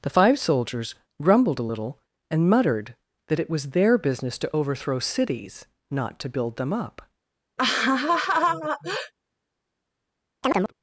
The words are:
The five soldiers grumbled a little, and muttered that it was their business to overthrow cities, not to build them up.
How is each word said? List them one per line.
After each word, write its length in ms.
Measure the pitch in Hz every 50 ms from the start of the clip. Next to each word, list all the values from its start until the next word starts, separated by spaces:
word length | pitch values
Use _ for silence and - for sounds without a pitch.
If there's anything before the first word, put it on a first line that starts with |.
| -
The 60 | -
five 300 | - 208 190 226 277 262
soldiers 560 | - - 151 127 120 - - 117 113 - - _ _ _ _ _
grumbled 380 | 147 175 196 240 254 196 139 -
a 100 | 120
little, 320 | 113 113 107 110 123 147 _ _ _ _ _ _ _
and 180 | 165 160 170 180
muttered 460 | 208 247 247 165 117 107 107 - - _ _ _ _ _ _
that 120 | _ 156 147
it 100 | 165 -
was 220 | 160 151 135 139
their 260 | - 175 196 220 240
business 420 | 233 - 139 127 - - 123 - -
to 180 | - - -
overthrow 440 | 156 147 139 139 - - - 131 127
cities, 640 | - - - - 262 - 135 110 101 95 - - - _ _ _ _ _
not 300 | 139 139 123 - - _
to 100 | - 131
build 280 | 120 139 120 117 113
them 160 | - 127 139 185
up. 360 | 240 185 - _ - - _ _ _ _ _ _ _ _ _ _ - 262 - - - - 262 269 254 269 311 339 330 - - 349 320 311 349 339 330 311 302 294 - - 339 392 508 571 - _ _ _ _ _ _ _ _ _ _ _ _ _ _ _ _ _ _ _ _ _ _ _ _ _ _ - 240 - 190 190 - _ _